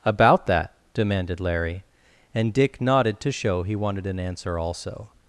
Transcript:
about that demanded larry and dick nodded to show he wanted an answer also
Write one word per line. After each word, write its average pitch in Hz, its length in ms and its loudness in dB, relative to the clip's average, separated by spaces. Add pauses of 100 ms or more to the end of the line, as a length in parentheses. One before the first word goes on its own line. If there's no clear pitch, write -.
about 113 440 4
that 82 280 0 (200)
demanded 95 460 -2
larry 85 440 -2 (500)
and 113 200 0
dick 135 260 2
nodded 123 400 2
to 143 120 -4
show 92 320 -2
he 104 120 -4
wanted 101 300 -4
an 95 120 -4
answer 90 400 -6
also 85 520 -8 (180)